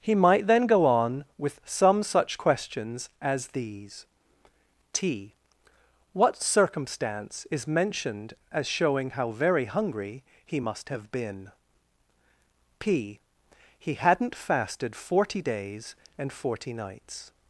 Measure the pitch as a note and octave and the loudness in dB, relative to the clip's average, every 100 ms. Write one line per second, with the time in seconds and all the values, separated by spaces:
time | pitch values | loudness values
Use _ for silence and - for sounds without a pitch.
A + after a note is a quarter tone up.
0 | - G#3 F3+ G3+ G3+ A3+ B3 G#3 D3+ A#2 | 2 6 6 6 6 4 6 6 6 6
1 | A#2 C3+ - - C#3+ - - - F#3+ G3+ | 2 -2 -10 -6 -6 -6 -10 4 4 4
2 | G#3 F#3 - - E3+ C3 - - A2 A#2+ | 2 0 0 0 2 2 -2 -8 -8 -10
3 | - _ C#3+ C#3 B2+ C3+ A2+ G2+ G2+ - | -12 _ -4 -2 -4 -6 -6 -10 -14 -18
4 | - _ _ _ _ _ _ _ _ - | -20 _ _ _ _ _ _ _ _ -4
5 | F#3+ A2 G2+ _ _ _ _ _ _ _ | -2 -4 -10 _ _ _ _ _ _ _
6 | _ F#3 - - - G#3+ F#3 D#3 C3+ - | _ 2 2 2 0 4 4 0 -6 -4
7 | A#2 G#2 G#2 - - C#3+ D3+ D#3+ G3+ G#3 | -6 -6 -10 -14 -6 -6 -2 0 0 -2
8 | C3 G#2 A2 - _ D#3+ C#3 - D#3+ C3+ | -6 -8 -12 -18 _ -6 -4 0 0 0
9 | C3 A#2+ A#2+ A2 E3 E3+ A2+ F3 G#3+ A2 | -2 -4 -4 0 2 2 0 -2 -4 -4
10 | G2+ B2+ _ _ _ D3+ A#2 G#2 - A#2+ | -8 -10 _ _ _ -4 -4 -6 -8 -10
11 | G#2+ B2+ A2 G2 F#2+ _ _ _ _ _ | -6 -6 -6 -8 -16 _ _ _ _ _
12 | _ _ _ _ _ _ _ _ A3 E3+ | _ _ _ _ _ _ _ _ 0 0
13 | G#2 G#2+ _ _ _ _ _ _ - C#3+ | -2 -12 _ _ _ _ _ _ -8 2
14 | F3 F#3 A#3+ - - D3 A2 - A#2+ - | 4 4 0 -6 -2 0 0 -6 -8 -8
15 | - F3 G3+ G3 E3 A2 G2 G#2 - - | 0 2 2 -2 -4 -4 -6 -12 -14 -20
16 | _ - C#3 - C3+ A2+ - A#2 G2+ F#2+ | _ -10 -10 -6 -6 -4 -8 -8 -10 -12
17 | - - - _ | -16 -18 -18 _